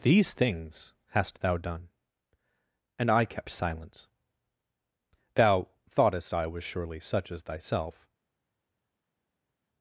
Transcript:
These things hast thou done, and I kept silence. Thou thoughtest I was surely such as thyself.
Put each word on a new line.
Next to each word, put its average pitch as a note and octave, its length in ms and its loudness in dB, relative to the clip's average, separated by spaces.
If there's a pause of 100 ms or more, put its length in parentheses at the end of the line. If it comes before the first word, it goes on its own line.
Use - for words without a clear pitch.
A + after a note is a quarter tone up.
These B2 320 4
things E2 600 -4 (160)
hast - 320 -2
thou F2+ 160 2
done, E2+ 320 -8 (1080)
and A#2+ 140 2
I A#2 120 6
kept - 280 -8
silence. D#2+ 560 -6 (1300)
Thou G2 320 4 (240)
thoughtest G2 420 2
I E2 140 -2
was E2+ 160 -8
surely E2 360 -8
such - 320 -4
as E2 120 -10
thyself. D#2+ 640 -8 (1700)